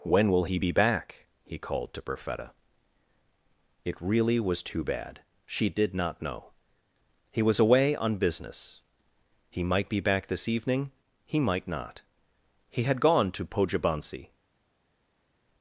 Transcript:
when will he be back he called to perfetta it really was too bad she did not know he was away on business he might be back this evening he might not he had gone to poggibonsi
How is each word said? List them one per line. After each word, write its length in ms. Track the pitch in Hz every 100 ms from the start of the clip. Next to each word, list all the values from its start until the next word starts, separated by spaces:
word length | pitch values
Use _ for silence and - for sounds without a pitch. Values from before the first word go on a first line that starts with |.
when 280 | 87 92 107
will 140 | 92
he 160 | 92 90
be 160 | 87
back 540 | 78 110 107 - - _ _
he 140 | - -
called 340 | - 67 62
to 80 | -
perfetta 480 | - 67 - 58 58 _ _ _ _ _ _ _ _ _ _ _ _ _
it 160 | 87 -
really 380 | 87 113 113 120
was 240 | 101 87
too 220 | - 82
bad 360 | 76 62 58 - _ _
she 240 | _ - 104
did 260 | 92 107
not 280 | 92 87 80
know 300 | 76 58 - _ _ _ _ _ _ _ _
he 100 | -
was 180 | 110 107
away 360 | 110 127 139 147
on 220 | 110 101
business 640 | 92 - 55 - - - _ _ _ _ _ _ _
he 140 | -
might 260 | 87 92 98
be 100 | 101
back 280 | 98 98 -
this 200 | 92 -
evening 440 | 113 123 131 139 _ _ _ _
he 140 | 156
might 280 | 123 90 -
not 340 | 76 58 - _ _ _ _ _ _ _
he 140 | -
had 160 | 120 131
gone 320 | 147 160 98
to 140 | 85 87
poggibonsi 840 | - 95 92 87 78 - 67 - _ _ _ _ _ _ _ _ _ _ _ _ _